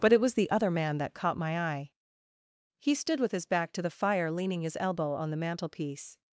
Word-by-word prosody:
But 220 Hz, 0 st, +7 dB
it 235 Hz, -, +11 dB
was 255 Hz, 0 st, +3 dB
the 210 Hz, -5 st, +2 dB
other 210 Hz, -2 st, +3 dB
man 155 Hz, -3 st, 0 dB
that 145 Hz, -1 st, -3 dB
caught 170 Hz, -2 st, 0 dB
my 165 Hz, 0 st, -1 dB
eye. 145 Hz, -4 st, -3 dB, 0.9 s
He 290 Hz, 0 st, +2 dB
stood 315 Hz, +2 st, 0 dB
with 235 Hz, -4 st, +2 dB
his 180 Hz, -4 st, -3 dB
back 170 Hz, -3 st, +1 dB
to 180 Hz, -, -4 dB
the 175 Hz, -, -1 dB
fire 185 Hz, -2 st, +1 dB
leaning 180 Hz, +1 st, -2 dB
his 160 Hz, -1 st, -4 dB
elbow 175 Hz, -6 st, 0 dB
on 155 Hz, +2 st, -3 dB
the 155 Hz, -, -3 dB
mantelpiece. 165 Hz, -3 st, -5 dB
170 Hz, 225 wpm, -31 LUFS, 160-200 Hz, 0.9 s, it